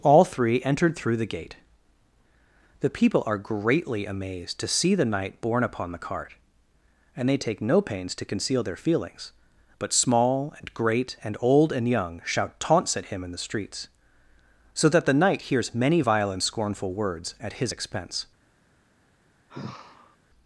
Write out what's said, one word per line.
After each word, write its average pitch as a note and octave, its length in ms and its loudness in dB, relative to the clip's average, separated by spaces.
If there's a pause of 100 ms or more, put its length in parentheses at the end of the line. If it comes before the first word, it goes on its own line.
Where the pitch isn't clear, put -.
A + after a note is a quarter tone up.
All D#3 220 10
three B2 380 0
entered D#3+ 320 2
through A#2 220 -2
the A2+ 100 -4
gate; - 300 -10 (1200)
the C#3+ 100 0
people A3 380 2
are G#2+ 100 0
greatly A2 680 0
amazed F#2+ 540 -8
to A2+ 80 -4
see - 280 2
the E3+ 100 2
knight G2 360 -2
borne A#2 240 0
upon F#2 260 -8
the E2+ 80 -10
cart, - 360 -10 (800)
and B2+ 120 0
they C#3 80 2
take A2+ 240 -4
no C3+ 200 4
pains F#2 340 -8
to - 100 -8
conceal A#2+ 380 -2
their F#2+ 140 -6
feelings, - 560 -4 (440)
but - 140 -6
small B2+ 680 2
and - 160 -16
great A#2 480 0
and G#2 200 -8
old D3 320 6
and A#2+ 160 0
young F2+ 360 0
shout - 360 -2
taunts - 340 2
at G2 120 -6
him F#2 180 -8
in F2 80 -10
the E2+ 40 -10
streets, - 520 -8 (840)
so - 140 2
that D#3 180 4
the C#3 80 4
knight D#3 280 4
hears - 340 -2
many C#3+ 260 2
vile G#2+ 320 2
and F#2+ 120 -4
scornful G2+ 500 -4
words F#2 480 -4
at G#2 140 -10
his A#2+ 180 -4
expense. - 560 -8 (2250)